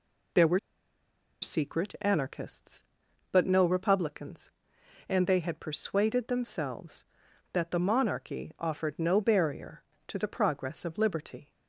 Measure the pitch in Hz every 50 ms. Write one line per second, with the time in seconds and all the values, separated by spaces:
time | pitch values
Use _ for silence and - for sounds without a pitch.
0 | _ _ _ _ _ _ _ 180 170 156 175 202 _ _ _ _ _ _ _ _
1 | _ _ _ _ _ _ _ _ - - - 160 147 - - 165 196 - - -
2 | - 202 202 156 135 131 - - 120 117 - - _ - - - - _ _ _
3 | _ _ _ _ _ _ - 185 165 - 185 190 185 170 180 185 185 220 196 180
4 | 175 143 _ - 147 - 165 - - - _ _ _ _ _ _ _ - - -
5 | - - 185 185 185 180 190 180 151 170 160 _ - 160 147 - - - - 196
6 | 208 220 226 247 233 - 247 254 240 - - - 147 135 120 - - - - -
7 | _ _ _ _ _ _ _ _ _ _ - 180 165 _ - 170 175 190 220 254
8 | 254 202 131 135 _ - 139 131 135 156 - _ - 165 151 - - 151 151 -
9 | 160 165 185 208 202 233 214 196 165 151 139 - - - 156 - _ _ _ _
10 | _ - - 185 208 202 - - 220 175 143 - - 160 160 - - 170 160 -
11 | 214 208 165 151 - - - 127 147 _ _ _ _